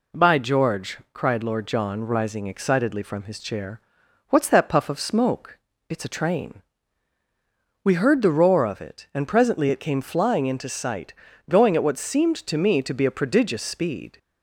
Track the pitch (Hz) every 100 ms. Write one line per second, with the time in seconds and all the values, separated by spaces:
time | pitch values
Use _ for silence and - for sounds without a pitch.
0 | _ 156 175 156 117 135 131 101 92 -
1 | _ - 139 117 113 110 104 120 104 101
2 | 113 117 110 107 101 95 - 131 120 104
3 | 101 101 98 104 - 107 95 110 _ _
4 | _ _ _ 302 - 214 - 170 - 147
5 | - 214 240 123 - - _ _ _ 160
6 | - - 160 170 - 101 _ _ _ _
7 | _ _ _ _ _ _ _ _ 196 175
8 | 233 294 202 151 180 180 113 95 78 -
9 | - 143 143 220 247 190 139 - - 139
10 | - 165 226 196 131 131 131 - 131 101
11 | 76 - - _ - 175 233 160 147 131
12 | - 277 330 320 - 156 202 156 131 131
13 | 131 - 135 180 233 110 - - 170 113
14 | 58 _ _ _